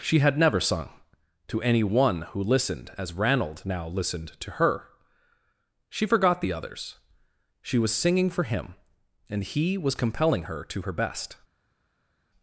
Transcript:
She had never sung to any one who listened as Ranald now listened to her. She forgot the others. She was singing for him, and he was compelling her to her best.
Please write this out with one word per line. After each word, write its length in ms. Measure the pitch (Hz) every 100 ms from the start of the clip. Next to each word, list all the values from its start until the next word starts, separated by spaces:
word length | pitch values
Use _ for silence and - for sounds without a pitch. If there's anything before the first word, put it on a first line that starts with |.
She 180 | - 156
had 180 | 143 139
never 220 | 160 101
sung 300 | - 87 71 - _ _ _ _ -
to 140 | 113
any 220 | 123 117
one 400 | 104 113 135 87
who 180 | 80 98
listened 500 | 98 127 - 73 - -
as 160 | 90
Ranald 480 | 85 110 135 78 78
now 220 | 95 90 82
listened 420 | 92 87 82 80 -
to 120 | -
her. 360 | - 165 - - _ _ _ _ _ _ _ _ _ _
She 160 | -
forgot 360 | 185 220 180 175
the 120 | 95
others. 440 | 82 - - - - _ _ _ _ _ _
She 180 | - 120
was 140 | 110
singing 360 | - 175 180 185
for 140 | -
him, 320 | 139 104 - - _ _ _ _ _
and 120 | 104
he 340 | 92 147 170 190
was 160 | 143
compelling 500 | - 120 - 160 107
her 200 | 82 80 -
to 160 | 98
her 100 | 90
best. 460 | 82 110 - - - _ _ _ _ _ _ _ _ _ _